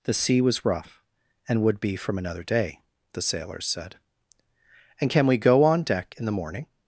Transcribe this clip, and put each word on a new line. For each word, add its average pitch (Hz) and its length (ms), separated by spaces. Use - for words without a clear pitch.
The 123 100
sea 127 280
was 127 240
rough, 87 380
and 113 140
would 107 180
be 98 160
from 98 220
another 87 260
day, 101 380
the - 80
sailors - 460
said. 85 300
"And 135 120
can 139 180
we 127 100
go 127 260
on 160 200
deck 92 340
in 117 80
the 107 60
morning?" 98 360